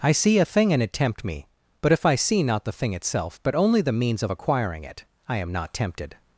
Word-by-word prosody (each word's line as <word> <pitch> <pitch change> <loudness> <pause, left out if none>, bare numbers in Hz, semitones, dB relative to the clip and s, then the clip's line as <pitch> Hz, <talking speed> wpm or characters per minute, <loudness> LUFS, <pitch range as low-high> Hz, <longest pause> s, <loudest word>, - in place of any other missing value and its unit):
I 145 - +5
see 210 +8 +5
a 180 - +5
thing 210 +2 +3
and 135 - +3
it 115 - -3
tempt 115 - -2
me; 75 -3 -8 0.3
but 150 - +3
if 165 - +3
I 160 -5 +5
see 210 - +2
not 110 -8 -1
the - - -4
thing 120 -7 -4
itself 90 - -4
but 135 - 0
only 210 +6 +4
the - - -1
means 115 -1 -1
of 110 - -2
acquiring 95 - -2
it, 65 - -16 0.2
I - - -3
am 90 -1 -5
not 90 -3 -6
tempted. - - -6
130 Hz, 255 wpm, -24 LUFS, -, 0.3 s, I